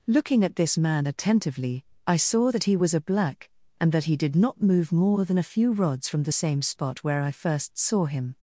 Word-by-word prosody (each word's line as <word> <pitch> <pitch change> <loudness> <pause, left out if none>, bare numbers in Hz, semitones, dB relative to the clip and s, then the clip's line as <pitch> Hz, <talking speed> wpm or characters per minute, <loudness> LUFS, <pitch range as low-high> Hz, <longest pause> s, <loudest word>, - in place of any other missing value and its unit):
Looking 260 -2 +3
at 180 - -2
this 170 -3 +1
man 155 -3 +1
attentively, 145 - -2 0.2
I 175 -1 +3
saw 230 +10 +3
that 230 -3 0
he 200 -1 +2
was 180 -2 +1
a 165 - +1
black, 190 -2 -3 0.3
and 165 -1 +3
that 160 -2 0
he 160 -1 +1
did 150 0 -2
not 225 +9 +2
move 180 -5 +2
more 195 +3 +2
than 185 0 0
a 180 - +1
few 230 +8 0
rods 155 -11 -1
from 150 -2 -1
the 155 +1 -2
same 150 -2 0
spot 135 0 -3
where 145 -1 -1
I 145 - -2
first 150 -1 -4
saw 205 -7 +2
him. 130 -3 -6
165 Hz, 225 wpm, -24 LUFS, 145-200 Hz, 0.3 s, Looking